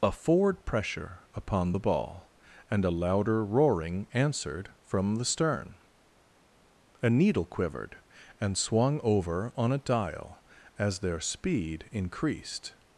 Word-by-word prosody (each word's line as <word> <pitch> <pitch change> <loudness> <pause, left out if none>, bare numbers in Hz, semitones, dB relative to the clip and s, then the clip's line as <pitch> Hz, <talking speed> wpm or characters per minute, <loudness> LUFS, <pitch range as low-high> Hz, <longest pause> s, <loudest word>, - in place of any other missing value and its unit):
A - - +5
forward 185 +4 +3
pressure 110 -5 -3 0.2
upon 90 -2 -1
the 100 - 0
ball, - - -2 0.4
and 100 -3 +2
a 90 - +3
louder 100 +6 +1
roaring 100 - +2
answered 135 +3 -1
from 100 +2 0
the 120 - -3
stern. 160 +4 0 1.3
A 120 - +5
needle 160 - +5
quivered - - -5 0.4
and 100 -3 -2
swung 130 +10 +3
over 100 -1 +1
on 120 +1 +2
a - - +2
dial 120 - -3 0.4
as 100 -2 -1
their 90 -4 -2
speed 80 0 -3
increased. 95 -5 -4
105 Hz, 125 wpm, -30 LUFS, 90-125 Hz, 1.3 s, A